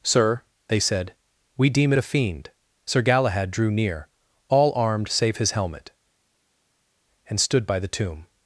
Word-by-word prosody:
"Sir," 115 -1 +3 0.3
they 110 - +1
said, 95 -3 0 0.4
"we 135 +2 +4
deem 140 +1 +3
it 135 - +4
a - - +4
fiend." 110 - -3 0.3
Sir 130 - +2
Galahad 115 -7 +2
drew 110 +2 0
near, 105 -8 -2 0.4
all 145 +2 +5
armed 110 -3 -1
save 110 -2 +1
his 110 -4 +2
helmet, 95 -7 -6 1.4
and 105 - -6
stood 125 0 +3
by 100 -2 -1
the 100 +1 -6
tomb. 90 -6 -6
110 Hz, 155 wpm, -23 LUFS, 100-125 Hz, 1.4 s, all